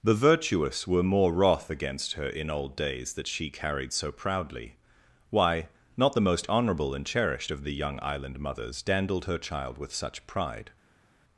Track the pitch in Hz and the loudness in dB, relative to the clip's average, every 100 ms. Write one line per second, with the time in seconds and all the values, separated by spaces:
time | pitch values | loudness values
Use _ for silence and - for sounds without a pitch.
0 | 107 107 143 160 160 92 71 - - 90 | 4 6 6 6 4 2 0 -2 2 4
1 | 92 98 92 85 98 82 - 73 71 67 | 4 4 4 6 6 4 0 -6 -6 -6
2 | - - 69 73 78 73 69 67 73 64 | -8 -6 -6 -4 -4 -4 -6 -4 -4 -4
3 | 62 - - - 78 - 76 71 65 - | -8 -8 -8 -6 -8 -6 -4 -4 -4 -4
4 | 76 - 98 95 76 62 57 _ _ _ | -6 -6 -4 -4 -4 -10 -14 _ _ _
5 | _ _ _ 107 87 82 85 _ _ - | _ _ _ 4 4 4 -4 _ _ 2
6 | 135 123 98 85 - 110 120 80 71 69 | 2 6 4 4 2 2 2 0 -2 -4
7 | 71 123 101 65 - 73 71 71 73 69 | -4 -2 0 -2 -6 -6 -6 -4 -4 -4
8 | 71 71 67 67 71 67 58 65 - 95 | -6 -6 -8 -6 -6 -6 -8 -6 0 0
9 | 95 92 95 85 - 76 65 67 71 - | 2 -2 -2 -6 -4 -6 -6 -8 -8 -6
10 | 71 - - 98 82 57 - _ _ _ | -8 -10 -8 -4 -4 -6 -14 _ _ _
11 | _ _ _ | _ _ _